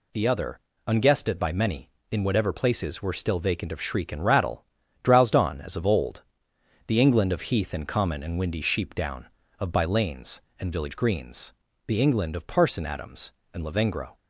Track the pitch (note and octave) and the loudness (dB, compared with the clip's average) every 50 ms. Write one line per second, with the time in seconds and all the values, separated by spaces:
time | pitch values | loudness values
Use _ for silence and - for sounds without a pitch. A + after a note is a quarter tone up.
0 | _ _ _ G#2+ G#2 A#2 B2+ F#2+ D#2 A#1+ - - _ _ _ _ _ - A2+ A2 | _ _ _ -2 0 0 0 0 -2 -6 -8 -14 _ _ _ _ _ 0 0 4
1 | G#2+ C3+ C#3+ - - A2+ F#2+ F2 - D#2+ E2 F#2 A2 G#2+ D#2+ C2+ - _ _ _ | 6 4 4 4 2 -2 -2 0 -2 -2 0 0 0 -2 -2 -6 -10 _ _ _
2 | _ _ A2+ G#2 G2 G2 F#2+ G#2+ G#2+ G2+ E2+ - - B2 A#2 - - D2+ - - | _ _ -4 -2 0 2 2 2 2 0 -2 0 0 0 2 2 -2 -2 -6 -4
3 | - F#2+ F2 - - - G2 F2 E2+ G2 F2 - - E2 F2 - - - - G#2 | -4 -4 -4 -2 -2 -2 -2 0 0 -2 -2 -2 -4 -8 -6 -6 -6 -2 -2 -2
4 | E2 - - D2 E2 G#2+ C3+ C3+ - A#1 A#1+ - _ _ _ _ _ _ _ _ | -4 -4 -6 -4 0 2 2 2 2 0 -6 -10 _ _ _ _ _ _ _ _
5 | - B2 B2+ B2+ B2+ A#2 - C3+ G2 D2 D2 C#2 D2+ E2+ - F2 E2 G2 G#2+ F#2+ | 4 6 6 6 6 6 4 4 4 2 -2 -8 -8 -6 -6 -2 2 2 2 2
6 | C#2 B1 - - _ _ _ _ _ _ _ _ _ _ _ _ _ - A2+ A2+ | 2 -2 -8 -12 _ _ _ _ _ _ _ _ _ _ _ _ _ 0 2 4
7 | C3 C#3+ A#2+ A2+ G2 F#2+ F2+ E2 - - B2+ A2 F#2+ - - D#2+ D2+ - - G#2+ | 6 6 6 4 4 2 0 -2 -2 -2 -2 -2 0 -2 -6 -8 -6 -2 0 0
8 | G2+ F2+ D#2+ C#2+ C#2 E2 E2+ F2 F#2+ F2 D#2+ D#2+ D2+ - - - - - - - | 0 0 -2 -4 -4 -4 -2 -2 -2 -2 -2 -4 -4 -2 -2 -2 -4 -4 -4 -4
9 | E2 C#2+ C2+ B1+ C2 - _ _ _ _ _ _ G2+ F2 - F#2 E2 E2 G2 A2+ | -4 -4 -6 -10 -16 -20 _ _ _ _ _ _ -8 -2 0 0 0 2 0 0
10 | G#2+ E2+ C#2 B1+ A#1+ - - - _ _ _ - - F2+ D#2+ E2+ D2 D2 - - | 0 -2 -4 -6 -6 -6 -6 -6 _ _ _ -8 -8 -4 -4 -4 -6 -6 -4 -2
11 | B2 A#2 G2 D2 B1 B1 - - - - _ _ _ _ _ _ _ - A2+ G2+ | 0 0 0 -2 -6 -6 -4 -4 -4 -4 _ _ _ _ _ _ _ -4 0 2
12 | C3 D3 B2+ G#2+ F2 D#2+ D#2+ E2+ - - - F3+ F3 - - - D#2 D2 D2 C#2 | 2 2 2 2 -2 -2 -4 -8 -8 -2 2 2 2 2 2 -4 -4 -6 -6 -8
13 | C2+ - C2 - - - _ _ _ _ - F2+ D#2 D#2 D#2 G#2 A2+ G#2+ E2 D2+ | -10 -10 -8 -8 -8 -8 _ _ _ _ -10 -8 -8 -2 0 0 0 0 0 -4
14 | C2 - - _ _ | -8 -10 -14 _ _